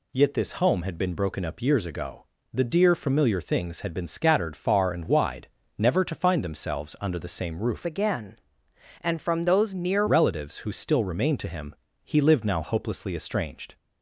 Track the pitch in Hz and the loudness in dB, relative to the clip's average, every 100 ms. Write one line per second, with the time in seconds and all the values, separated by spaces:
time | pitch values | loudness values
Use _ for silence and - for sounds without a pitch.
0 | _ 127 135 - 101 - 175 98 92 85 | _ 2 2 2 -2 2 2 2 -2 -2
1 | 92 85 98 101 85 - 123 135 87 78 | -4 0 -2 -2 -6 -2 0 0 0 -6
2 | 69 57 _ _ _ 120 123 170 180 170 | -6 -8 _ _ _ -4 0 4 4 4
3 | - 139 139 95 - 147 87 82 95 85 | 0 2 2 2 0 -2 -2 -4 -4 -4
4 | 87 - 160 147 82 - - 101 92 87 | -4 0 0 2 -2 -4 2 2 2 -2
5 | 82 147 87 64 - _ _ - 113 156 | 0 2 0 -4 -16 _ _ 0 2 2
6 | 180 160 180 180 87 80 - 73 78 - | -2 0 0 2 -2 -2 -2 -2 -4 -4
7 | 101 87 - - 87 82 117 98 170 156 | -4 -2 -2 -2 -2 -2 -4 -2 -6 -2
8 | 208 143 104 - _ _ _ _ - - | -2 -2 -8 -18 _ _ _ _ -20 -8
9 | 170 170 - 165 170 190 214 190 180 196 | -4 -2 -2 0 4 4 2 -2 0 0
10 | 208 147 139 78 73 - 110 - - 139 | 4 4 4 0 -6 -6 -4 -4 0 2
11 | 95 87 131 139 85 80 73 - _ _ | 2 0 0 0 -4 -8 -10 -14 _ _
12 | - 151 143 147 104 85 80 110 110 98 | -2 2 4 4 4 0 0 -2 0 -4
13 | 98 85 - - 80 - - - _ _ | -4 -4 -2 -2 -4 -8 -18 -18 _ _